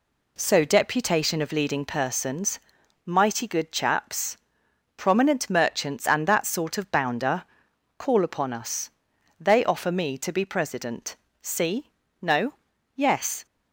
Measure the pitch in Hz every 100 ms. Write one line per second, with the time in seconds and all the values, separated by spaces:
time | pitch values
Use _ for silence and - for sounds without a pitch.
0 | _ _ _ - - 185 151 202 - 247
1 | - 165 156 160 143 156 143 143 143 156
2 | 127 - 135 143 196 - _ _ _ _
3 | - 180 214 - 226 165 160 - 127 151
4 | - - - - _ _ _ _ _ -
5 | 190 202 277 269 - 175 151 - 147 143
6 | - 151 156 208 - - 160 - 190 -
7 | 131 120 131 175 - _ _ _ _ _
8 | - 233 175 - 135 117 - - - _
9 | _ _ _ _ 170 226 - 170 180 180
10 | 156 135 - 175 190 190 151 123 120 117
11 | - - _ _ - - 165 220 - _
12 | _ _ 175 151 240 _ _ _ _ -
13 | 277 165 - - - _ _